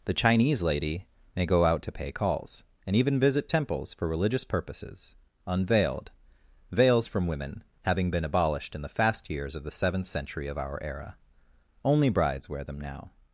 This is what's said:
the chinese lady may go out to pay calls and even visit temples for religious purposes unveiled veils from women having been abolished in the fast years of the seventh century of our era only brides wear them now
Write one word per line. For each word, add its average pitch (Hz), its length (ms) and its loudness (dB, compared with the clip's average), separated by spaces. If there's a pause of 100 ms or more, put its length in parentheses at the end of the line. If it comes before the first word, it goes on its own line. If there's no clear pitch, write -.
the 95 80 -2
chinese 117 500 4
lady 78 440 0 (280)
may 92 100 2
go 85 200 6
out 82 180 4
to - 80 -8
pay 71 200 -8
calls - 520 -4 (240)
and 95 80 0
even 131 240 2
visit 139 300 2
temples 85 460 -2
for 85 140 -2
religious 101 360 0
purposes - 720 -6 (300)
unveiled 92 680 0 (600)
veils 117 360 4
from 90 200 0
women 71 360 -6 (180)
having 90 280 0
been 85 140 0
abolished 78 520 0
in 73 60 -8
the 71 60 -8
fast - 420 0
years 71 260 -6
of 80 80 -8
the - 80 -8
seventh 92 340 0
century 71 420 -4
of 71 100 -6
our 71 240 -6
era 71 340 -10 (680)
only 143 260 4
brides 71 400 0
wear 71 140 -6
them 71 160 -10
now 69 320 -12 (220)